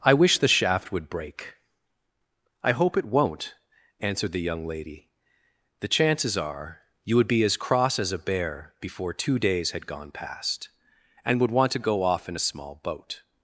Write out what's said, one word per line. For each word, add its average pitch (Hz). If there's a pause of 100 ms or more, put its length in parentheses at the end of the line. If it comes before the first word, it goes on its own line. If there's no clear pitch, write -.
I 139
wish 170
the 139
shaft 92
would 82
break." 78 (1040)
"I 123
hope 170
it 110
won't," 117 (460)
answered 101
the 90
young 82
lady; 78 (680)
"the -
chances 151
are 76 (220)
you 113
would 117
be 117
as 104
cross 127
as 95
a 95
bear 82
before 90
two -
days 95
had -
gone 73
past, - (540)
and 123
would 120
want 127
to 110
go 104
off 90
in 87
a 82
small 71
boat." - (200)